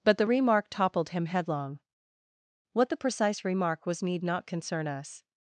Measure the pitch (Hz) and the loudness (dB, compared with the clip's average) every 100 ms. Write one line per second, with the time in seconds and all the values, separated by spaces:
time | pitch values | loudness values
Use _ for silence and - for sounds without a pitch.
0 | - 202 214 254 254 208 - - 185 185 | 4 4 2 4 4 2 0 -2 0 0
1 | 160 175 165 180 175 147 139 147 _ _ | -2 -2 -2 -2 -2 -4 -4 -10 _ _
2 | _ _ _ _ _ _ _ 220 254 302 | _ _ _ _ _ _ _ 0 0 0
3 | 262 - 208 208 190 190 175 160 180 175 | -2 0 0 0 -2 0 0 -2 -4 -2
4 | 180 180 175 175 - 175 - 160 151 139 | -2 -2 -2 -4 -4 -8 -4 -4 -4 -6
5 | 143 - _ _ | -10 -18 _ _